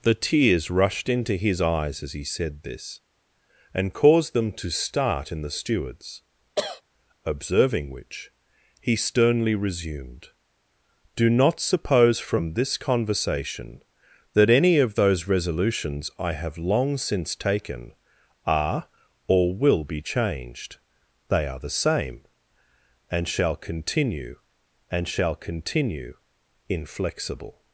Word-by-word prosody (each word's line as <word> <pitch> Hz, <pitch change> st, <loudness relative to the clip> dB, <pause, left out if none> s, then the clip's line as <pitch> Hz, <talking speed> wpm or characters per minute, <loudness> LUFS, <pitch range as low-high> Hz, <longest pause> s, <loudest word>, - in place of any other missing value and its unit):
The 115 Hz, -1 st, +5 dB
tears 110 Hz, -, +3 dB
rushed 95 Hz, +6 st, +1 dB
into 120 Hz, -4 st, 0 dB
his 95 Hz, -2 st, 0 dB
eyes 80 Hz, -3 st, -1 dB
as -, -, -9 dB
he 75 Hz, -, -8 dB
said 75 Hz, 0 st, -5 dB
this, -, -, -11 dB, 0.7 s
and 95 Hz, 0 st, -2 dB
caused 155 Hz, 0 st, +6 dB
them 115 Hz, -3 st, 0 dB
to 90 Hz, -, -7 dB
start -, -, -1 dB
in 80 Hz, -2 st, -6 dB
the 75 Hz, -1 st, -7 dB
steward's, -, -, -5 dB, 1.0 s
observing 75 Hz, -, +1 dB
which, 65 Hz, -, -13 dB, 0.5 s
he 115 Hz, -3 st, +1 dB
sternly 115 Hz, -1 st, +3 dB
resumed, 80 Hz, -11 st, -6 dB, 0.9 s
"Do 115 Hz, 0 st, +4 dB
not 135 Hz, +8 st, +4 dB
suppose 125 Hz, -9 st, +4 dB
from 80 Hz, -1 st, -2 dB
this 130 Hz, +3 st, 0 dB
conversation, 115 Hz, -, -2 dB, 0.5 s
that 105 Hz, +1 st, +7 dB
any 155 Hz, +6 st, +7 dB
of 120 Hz, -6 st, +2 dB
those 95 Hz, -3 st, +3 dB
resolutions 90 Hz, -5 st, -1 dB
I 85 Hz, -2 st, -2 dB
have 80 Hz, +1 st, -7 dB
long 125 Hz, +12 st, 0 dB
since 95 Hz, -, -2 dB
taken, 80 Hz, -12 st, -4 dB, 0.5 s
are, 75 Hz, -1 st, 0 dB, 0.4 s
or 90 Hz, -1 st, +3 dB
will 100 Hz, -, +3 dB
be 75 Hz, +1 st, -6 dB
changed, 80 Hz, -, -4 dB, 0.5 s
they 75 Hz, -, +1 dB
are 65 Hz, -1 st, -8 dB
the -, -, -9 dB
same; 65 Hz, -, 0 dB, 0.8 s
and 85 Hz, 0 st, -2 dB
shall -, -, 0 dB
continue 80 Hz, -, -3 dB, 0.5 s
and 85 Hz, 0 st, -2 dB
shall -, -, 0 dB
continue 85 Hz, -, -4 dB, 0.5 s
inflexible." -, -, -6 dB
95 Hz, 120 wpm, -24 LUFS, 80-115 Hz, 1.0 s, that